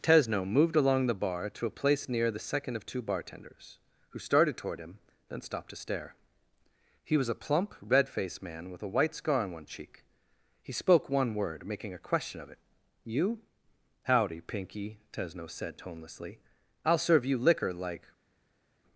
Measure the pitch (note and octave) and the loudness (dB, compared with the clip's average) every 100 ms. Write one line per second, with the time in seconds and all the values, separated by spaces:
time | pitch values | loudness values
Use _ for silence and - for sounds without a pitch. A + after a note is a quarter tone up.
0 | - D#3+ A2+ G#2 F#2+ A#2+ E3 D#3+ C3+ C3 | 8 6 6 0 4 4 4 4 4 4
1 | B2+ G2+ G2 F2+ G2+ - A#2 - C#3 C#3+ | 2 0 0 0 -4 -4 -6 0 2 2
2 | - A#2+ A#2 G#2 - C#3+ - A2+ - B2+ | 0 0 0 -2 -4 -4 -4 -6 -4 -6
3 | G#2+ F#2 - - - - - - _ _ | -2 -4 -4 -14 -16 -18 -20 -20 _ _
4 | _ - - C#3+ D#3+ - G2+ E2 E2 G2+ | _ -12 2 4 4 0 -6 -6 -8 -14
5 | _ _ _ - - F2+ - - - F#2+ | _ _ _ -10 -6 -8 -8 -14 -6 -6
6 | D2+ - _ _ _ _ _ _ _ _ | -6 -16 _ _ _ _ _ _ _ _
7 | - D3+ A#2 A2 - D3+ G3+ - G#2+ C3 | 0 0 2 -2 0 0 0 -8 4 4
8 | C3 - F#2+ - F2+ D#2+ F2+ F2+ G2+ A2 | 4 -2 -4 -6 -8 -8 -8 -8 0 2
9 | D#3 - - C3+ G2 E2 D#2 - - - | 2 -2 0 0 0 -6 -10 -14 -14 -18
10 | _ _ _ _ _ _ - - - E3+ | _ _ _ _ _ _ -10 -4 4 4
11 | - C#3 B2 G#2+ F#2+ D#2 F2+ G#2 G#2+ F2 | 6 0 0 0 -2 -4 -8 -6 -6 -10
12 | - E3 - F2 C#2+ - _ _ _ _ | -2 -2 -2 -12 -14 -16 _ _ _ _
13 | A#2 A#2 F#3+ A#3 _ _ _ _ _ _ | -4 0 0 -4 _ _ _ _ _ _
14 | - B2+ G2 E2 - G#2 F#2 G#2+ G#2 G#2+ | 2 2 2 -4 -6 -6 -6 -6 -8 -10
15 | _ - F2+ E2+ E2 - F2+ D#2+ F#2+ E2 | _ -6 -6 -6 -10 -8 -8 -8 -12 -12
16 | D#2+ - F2 - _ _ _ _ D#3 E3 | -14 -12 -12 -12 _ _ _ _ 0 0
17 | - D#3 B2+ B2+ B2+ - G2 F2 F2+ F2 | 4 4 4 2 2 2 -2 -4 -6 -8
18 | - _ _ _ _ _ _ _ _ | -14 _ _ _ _ _ _ _ _